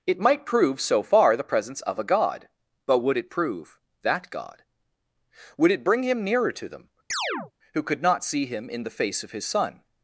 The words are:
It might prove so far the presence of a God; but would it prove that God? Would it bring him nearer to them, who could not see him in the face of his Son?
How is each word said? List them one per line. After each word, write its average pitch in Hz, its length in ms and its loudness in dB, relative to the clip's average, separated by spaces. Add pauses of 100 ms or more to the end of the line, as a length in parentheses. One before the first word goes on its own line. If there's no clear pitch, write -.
It 185 120 0
might - 280 2
prove 156 340 2
so 107 220 2
far 139 340 6
the 135 60 -6
presence 117 380 -2
of 98 180 -4
a 107 40 -4
God; 147 460 -2 (380)
but 127 120 6
would 131 180 2
it - 120 -4
prove 107 500 -6 (220)
that 151 300 -2
God? 50 320 -12 (960)
Would 160 100 6
it 160 140 0
bring 220 200 2
him 247 200 -2
nearer 214 280 0
to - 160 -12
them, 64 220 -16 (840)
who 156 100 -2
could 143 180 -2
not - 240 2
see 143 200 -2
him 120 240 -8
in 117 140 -6
the 107 60 -6
face 107 340 -4
of 107 80 -16
his 107 140 -8
Son? 160 380 -4 (200)